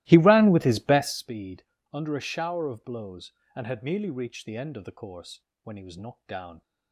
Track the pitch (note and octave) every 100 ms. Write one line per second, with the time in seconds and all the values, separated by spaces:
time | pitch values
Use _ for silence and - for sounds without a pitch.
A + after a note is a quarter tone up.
0 | - E3+ E3+ A3 G#3+ E3 C3+ G#2+ - C#3+
1 | - - - A2 F#2+ F#2 _ _ _ C#3+
2 | D3+ D3 - - E3+ F3 D3+ A2 - A#2
3 | G2+ F2+ - _ _ C3+ A#2 B2 B2+ G3
4 | G#3 B2+ A#2+ - - A2 D3+ B2+ F2+ -
5 | G#2 F2 - - _ _ - G#2 F#2 E2+
6 | A2 - _ F#2+ F2 E2 _ _ _